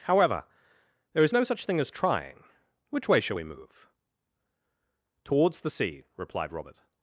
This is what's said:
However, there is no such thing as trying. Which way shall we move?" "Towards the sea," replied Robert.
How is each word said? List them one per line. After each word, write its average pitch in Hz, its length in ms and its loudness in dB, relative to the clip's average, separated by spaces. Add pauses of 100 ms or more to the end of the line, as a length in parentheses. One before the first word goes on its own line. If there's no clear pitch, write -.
However, 170 420 2 (680)
there 156 100 4
is 151 100 2
no 240 100 2
such 240 220 -4
thing 175 140 0
as - 120 -2
trying. 80 520 -4 (460)
Which 285 180 -4
way 156 120 4
shall 104 180 -4
we 85 80 -6
move?" - 440 -16 (1400)
"Towards 156 360 2
the 156 100 -6
sea," 80 360 -4 (120)
replied 82 360 -6
Robert. 76 300 -12 (200)